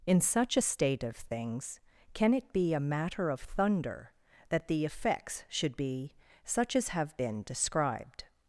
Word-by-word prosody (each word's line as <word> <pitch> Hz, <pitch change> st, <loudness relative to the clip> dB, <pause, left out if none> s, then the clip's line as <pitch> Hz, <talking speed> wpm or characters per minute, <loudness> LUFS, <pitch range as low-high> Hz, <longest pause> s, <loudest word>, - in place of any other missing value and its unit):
In 180 Hz, 0 st, +7 dB
such 235 Hz, +8 st, +4 dB
a -, -, +8 dB
state 135 Hz, -, +2 dB
of 115 Hz, -1 st, -5 dB
things, 115 Hz, +2 st, -6 dB, 0.3 s
can 220 Hz, +2 st, +5 dB
it 260 Hz, -1 st, -1 dB
be 180 Hz, -4 st, +3 dB
a 155 Hz, -, +2 dB
matter 155 Hz, +5 st, -1 dB
of 135 Hz, -3 st, -2 dB
thunder 195 Hz, -, -1 dB, 0.4 s
that 165 Hz, 0 st, 0 dB
the 155 Hz, -2 st, +1 dB
effects 155 Hz, -, -2 dB
should 150 Hz, -6 st, -1 dB
be 135 Hz, +1 st, -4 dB, 0.3 s
such 240 Hz, +3 st, +1 dB
as 255 Hz, -3 st, +3 dB
have 155 Hz, -4 st, -3 dB
been 110 Hz, -4 st, -3 dB
described? -, -, -1 dB
155 Hz, 165 wpm, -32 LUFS, 130-195 Hz, 0.4 s, a